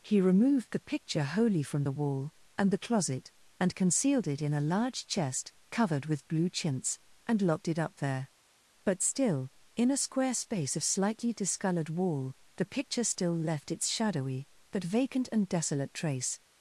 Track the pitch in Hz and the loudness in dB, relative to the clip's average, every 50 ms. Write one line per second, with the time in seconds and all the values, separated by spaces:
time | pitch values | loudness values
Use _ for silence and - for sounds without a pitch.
0 | - - 214 202 180 185 185 190 233 277 285 262 - _ - - _ - 302 302 | 0 2 4 4 6 6 6 6 6 6 4 2 0 _ -8 -8 _ -4 -6 -6
1 | _ - - 170 143 139 156 214 233 233 196 160 139 - - 147 139 139 135 147 | _ -4 -2 -2 -2 0 0 2 2 2 2 0 0 0 -2 -2 -2 -2 -2 -2
2 | 147 143 139 135 135 156 _ - - - _ - 202 190 202 190 - - 240 208 | -2 -2 -2 -2 -4 -8 _ -16 -20 -10 _ 0 2 2 2 0 -2 0 0 0
3 | 165 - 131 127 - - _ _ - - _ _ 180 180 - - 190 180 - - | 0 0 -4 -6 -8 -14 _ _ -20 -20 _ _ 0 0 2 2 2 2 2 2
4 | - 277 285 254 190 156 139 135 151 147 151 147 147 151 175 202 240 262 - - | 2 2 2 2 0 0 -2 -2 0 0 0 0 0 0 0 0 0 -2 -4 -8
5 | - - - 202 156 131 131 - - - _ - - _ - - 233 170 156 139 | -8 -4 -2 -2 -2 -2 -2 -6 -8 -8 _ -20 -18 _ 0 0 2 2 2 -2
6 | 135 156 156 143 - _ 165 156 170 185 - - - 165 131 127 - - - - | 0 -2 -2 -4 -2 _ 0 0 0 0 0 -2 -2 -2 -2 -2 -2 -4 -6 -6
7 | - - - - _ - 233 196 202 175 156 165 - 175 160 170 156 147 - - | -12 -20 -20 -12 _ 0 0 2 4 2 2 0 0 -2 -2 -2 -2 -4 -4 -4
8 | 147 139 135 131 135 - _ _ _ _ _ _ _ _ _ _ _ 214 185 - | -4 -2 -2 -4 -6 -8 _ _ _ _ _ _ _ _ _ _ _ -2 0 0
9 | - - - - 269 226 160 135 131 131 - - - - - - 240 254 277 269 | -2 -2 0 0 2 2 2 0 -2 -6 -12 -20 -20 -10 -2 0 2 2 2 0
10 | - - - 262 262 262 240 - - _ 233 185 147 131 - 165 - - - 196 | -2 -2 0 0 0 0 -2 -4 -4 _ -2 -2 -2 -2 -2 -2 -2 0 0 2
11 | 185 208 226 - - 233 220 - 202 - - - - 190 180 170 156 160 156 175 | 0 0 0 0 -2 -4 -2 -2 -2 -2 -2 0 0 0 0 0 0 -2 -2 0
12 | 185 185 156 139 131 131 - - - - _ - 190 - - 269 285 _ - 247 | 0 0 0 -2 -4 -6 -8 -12 -20 -20 _ -4 -4 -2 -2 -6 -6 _ -2 -2
13 | 226 - - - 185 170 170 165 160 160 160 147 - - - - - - - - | 0 -2 -2 0 0 0 0 0 0 -2 -2 -4 -4 -6 -6 -4 -2 -4 -2 0
14 | 226 214 165 147 131 135 131 131 139 - - - - _ - 202 180 170 202 233 | 0 0 0 0 -2 -2 -4 -6 -8 -10 -18 -20 -18 _ -6 -4 -2 0 2 2
15 | 269 - - 262 247 - - 220 196 - - 170 160 - 156 139 139 - - - | 0 2 0 -2 -2 0 0 0 0 2 0 -2 0 0 -2 -2 -2 -4 -6 -4
16 | - 160 135 127 127 - - - _ _ _ _ | -2 -2 -2 -2 -4 -6 -6 -8 _ _ _ _